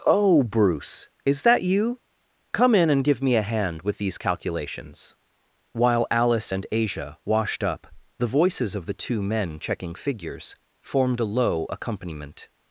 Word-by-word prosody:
"Oh, 190 -8 +6
Bruce, 105 - +2 0.2
is 140 +1 +3
that 235 -3 +6
you? 215 +7 0 0.5
Come 250 -2 +5
in 170 -5 +5
and 135 -2 +3
give 145 -2 +2
me 130 -2 +3
a 110 - +3
hand 100 -7 -3
with 105 +1 -3
these 100 -3 -1
calculations." - - -4 0.6
While 120 0 +2
Alice 115 -2 +3
and 95 0 -2
Asia 110 -2 -2
washed 110 -1 0
up, - - -3 0.3
the 120 - +1
voices 135 - +2
of 95 -5 -6
the 100 - -4
two 110 +2 -3
men 100 -6 -3
checking 85 +2 -5
figures 115 - -4 0.3
formed 125 -2 0
a 115 - +1
low 105 -7 0
accompaniment. 85 - -8
115 Hz, 155 wpm, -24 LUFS, 100-140 Hz, 0.6 s, Oh